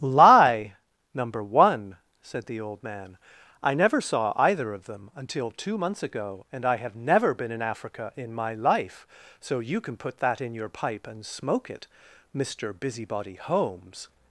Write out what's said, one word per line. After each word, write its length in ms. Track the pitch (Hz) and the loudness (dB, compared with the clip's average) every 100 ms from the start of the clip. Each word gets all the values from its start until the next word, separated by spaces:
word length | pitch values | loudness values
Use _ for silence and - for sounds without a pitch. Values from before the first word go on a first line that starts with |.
"Lie 680 | 135 135 175 247 139 113 104 - _ _ _ | 2 10 10 12 8 4 -6 -16 _ _ _
number 300 | 135 120 113 | -6 -6 -6
one," 540 | 101 123 202 131 101 - _ _ | 0 6 6 4 -8 -16 _ _
said 240 | - 131 113 | -10 -10 -8
the 120 | 113 | -8
old 220 | 107 101 | -8 -10
man; 380 | 117 101 95 92 _ - - _ | -10 -10 -12 -20 _ -20 -20 _
"I 140 | 139 | -2
never 260 | 143 208 302 | 2 2 2
saw 320 | - 127 107 | 0 0 0
either 380 | - 151 190 113 | 4 2 2 -4
of 120 | 101 | -8
them 260 | 90 101 98 | -12 -16 -16
until 360 | - 131 156 117 | -14 -8 -6 -6
two 260 | - 190 214 | -6 -6 -4
months 240 | 175 208 | -4 -4
ago, 460 | 143 117 104 98 - | -8 -6 -8 -10 -12
and 140 | 135 | -4
I 120 | 123 120 | -2 0
have 180 | 120 | -4
never 400 | 107 120 196 220 | -8 2 2 2
been 160 | 127 120 | -2 -6
in 100 | 113 | -4
Africa 500 | 113 107 117 - 110 | -4 -4 -10 -10 -12
in 180 | - 120 | -10 -10
my 220 | 113 113 | -6 -6
life, 500 | 110 127 208 92 - - - - _ | 0 2 2 -2 -14 -20 -20 -20 _
so 200 | - 131 | -6 -6
you 200 | 117 202 | -4 -6
can 180 | - 117 | -6 -8
put 200 | 135 - | -10 -2
that 240 | 131 117 | -2 -2
in 140 | 123 | -6
your 140 | 113 107 | -8 -10
pipe 360 | - 135 107 | -6 -6 -6
and 180 | - 110 | -12 -16
smoke 460 | 107 - 131 240 - | -14 -10 -2 -4 -4
it, 180 | - - _ - - _ | -16 -16 _ -20 -20 _
Mister 400 | 139 131 - 107 | -6 -6 -4 -8
Busybody 600 | 95 135 113 110 104 98 | -6 -8 -8 -6 -6 -8
Holmes!" 760 | 92 - 180 139 90 90 - - _ _ | -12 -2 0 0 -6 -16 -18 -18 _ _